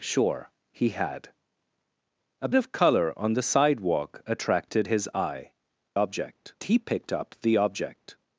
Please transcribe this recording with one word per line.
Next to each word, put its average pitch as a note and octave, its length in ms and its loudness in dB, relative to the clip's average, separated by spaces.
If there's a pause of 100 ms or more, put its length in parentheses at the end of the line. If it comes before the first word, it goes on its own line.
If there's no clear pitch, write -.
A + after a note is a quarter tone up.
Sure, F#2 480 -2 (220)
he A#2+ 180 0
had. D#2+ 400 -6 (1120)
A C3 120 -2
of C4 200 0
colour G2+ 420 4
on A2 180 0
the B2 80 0
sidewalk G2+ 840 0
attracted G#2+ 640 0
his G#2+ 280 -2
eye, D2+ 380 -4 (420)
object G2 600 -4 (100)
he A3+ 140 2
picked - 340 -4
up D2+ 300 -6
the A2+ 140 2
object. G2 600 -4 (240)